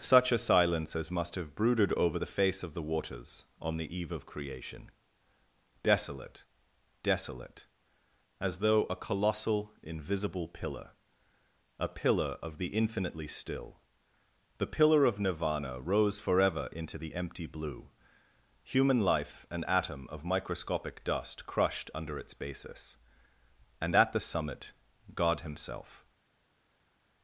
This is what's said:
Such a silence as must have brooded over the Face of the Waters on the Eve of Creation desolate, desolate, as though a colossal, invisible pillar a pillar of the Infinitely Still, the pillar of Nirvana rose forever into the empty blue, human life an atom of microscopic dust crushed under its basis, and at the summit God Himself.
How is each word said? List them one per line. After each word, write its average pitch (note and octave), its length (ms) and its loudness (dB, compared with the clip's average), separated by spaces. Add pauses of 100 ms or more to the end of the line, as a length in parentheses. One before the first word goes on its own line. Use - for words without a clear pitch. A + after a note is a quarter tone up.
Such - 280 8
a A#2+ 80 4
silence F2 560 4
as D#2+ 160 -2
must E2+ 240 -2
have D#2+ 180 -6
brooded A2 400 4
over F2 240 2
the E2+ 100 0
Face F#2+ 380 0
of D#2 100 -8
the E2 80 -4
Waters D2+ 600 -4 (180)
on D#2+ 140 -2
the D#2+ 180 -4
Eve F2 200 -4
of D2+ 100 -6
Creation B1+ 680 -10 (960)
desolate, D2 640 0 (560)
desolate, C#2+ 640 -4 (760)
as F2+ 200 0
though G#2+ 260 6
a F#2+ 100 -4
colossal, G#2 800 0 (100)
invisible F2 640 -2
pillar C#2 440 -6 (840)
a F2 120 -2
pillar F2+ 520 2
of D#2 160 -8
the F2+ 100 -2
Infinitely F#2+ 600 -2
Still, B1 540 -8 (760)
the G2+ 80 0
pillar D3+ 380 4
of A2 160 2
Nirvana D2+ 640 0
rose G2+ 360 4
forever F2+ 540 2
into E2 260 -6
the D2 160 -6
empty F2 320 -4
blue, C#2 440 -6 (720)
human C3 380 2
life D#2+ 480 0
an E2+ 160 -4
atom E2 440 -2
of D2+ 140 -8
microscopic F2+ 800 -2
dust - 420 -4
crushed - 480 0
under D2+ 240 -6
its - 160 -10
basis, - 640 -10 (840)
and E2+ 120 0
at A2 200 4
the G#2+ 80 0
summit D2+ 500 -4 (420)
God E2+ 280 2
Himself. C#2+ 640 -8 (1200)